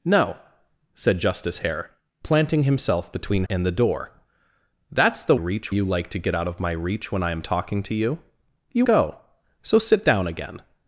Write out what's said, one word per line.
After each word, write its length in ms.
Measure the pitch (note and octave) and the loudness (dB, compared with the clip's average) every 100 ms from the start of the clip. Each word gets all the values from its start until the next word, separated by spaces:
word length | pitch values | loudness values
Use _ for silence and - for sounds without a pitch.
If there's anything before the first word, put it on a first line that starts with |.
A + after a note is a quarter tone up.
"No," 340 | E3+ G3 G2+ - - _ _ _ _ | 2 2 2 -4 -18 _ _ _ _
said 240 | - A#2+ F#2 | -2 0 2
Justice 400 | G2 - F2 - | 0 0 -6 -4
Hare, 320 | E2+ D#2 - _ _ _ | -4 -4 -10 _ _ _
planting 400 | - D#3 D#3 D3+ | 0 2 2 2
himself 480 | C#3 C3+ - F2+ - | 2 2 2 -2 -2
between 320 | - - G2+ F#2+ | -10 -2 0 0
and 160 | F#2 | 0
the 60 | F2+ | 0
door; 400 | F2 A#2 C#2+ - _ _ _ _ _ _ _ _ | 2 0 0 -8 _ _ _ _ _ _ _ _
"that's 320 | - A3 A#3 | 0 0 0
the 120 | - | 2
reach 380 | C3 E2+ G#2 - | 2 2 -4 -2
you 160 | G2 | -2
like 260 | F#2+ F2+ F2 | 0 -2 -4
to 80 | F#2 | -4
get 160 | F2+ | -2
out 140 | E2+ E2+ | -2 -4
of 120 | F2 | -4
my 120 | F2 | -4
reach 380 | E2 E2+ G#2+ - | -2 -4 -4 -4
when 120 | G2 | -2
I 80 | F2 | -2
am 120 | E2 | -4
talking 400 | - F2+ - G2+ | -2 -4 -2 -6
to 100 | G2+ | -4
you. 240 | G#2+ A2 D#3+ _ _ _ _ _ | -2 -2 -4 _ _ _ _ _
You 160 | A#3+ | 0
go; 340 | B3 G3+ D#2 - _ _ _ _ | 4 4 2 -6 _ _ _ _
so 160 | - A2 | 2 2
sit 260 | - - | 4 2
down 220 | - G#2+ F2 | 4 2 0
again. 340 | E2 D2+ E2+ _ _ | -4 -10 -14 _ _